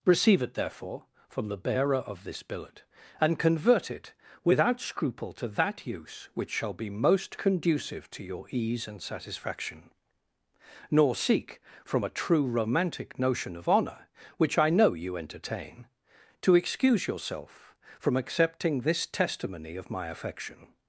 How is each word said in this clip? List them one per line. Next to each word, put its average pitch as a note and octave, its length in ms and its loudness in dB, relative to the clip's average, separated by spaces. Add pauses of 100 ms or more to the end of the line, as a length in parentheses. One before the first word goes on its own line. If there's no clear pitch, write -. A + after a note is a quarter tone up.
Receive F3+ 380 6
it, - 140 -4
therefore, F#2+ 500 -6 (240)
from A2 200 -4
the G2+ 80 -4
bearer C3 420 0
of G2 240 -10
this F#2 180 -8
billet, - 420 -12 (360)
and D#3+ 180 2
convert E3+ 540 4
it, - 220 -10 (300)
without E3+ 380 4
scruple, - 520 -4
to - 140 -6
that E3 380 -2
use - 480 -10
which - 160 -4
shall G#2+ 240 -6
be G#2 160 -6
most C#3 480 2
conducive D#3+ 720 0
to - 140 -14
your F2+ 260 -8
ease A#2 380 -2
and G#2+ 120 -12
satisfaction; F#2 920 -8 (1000)
nor D3 260 4
seek, - 460 0 (240)
from B2 180 0
a - 140 -4
true D3+ 300 2
romantic B2 760 -2
notion A#2+ 380 -2
of F2 100 -6
honour, - 400 0 (300)
which D#3 200 2
I D#3 120 4
know F3+ 240 6
you F2 240 -6
entertain, E2+ 680 -10 (540)
to F3+ 160 6
excuse G#3+ 500 4
yourself - 680 -8 (240)
from B2+ 160 2
accepting D#3 640 0
this D3+ 260 -2
testimony F2 680 -4
of F#2 140 -10
my F#2 180 -6
affection. - 600 -10 (200)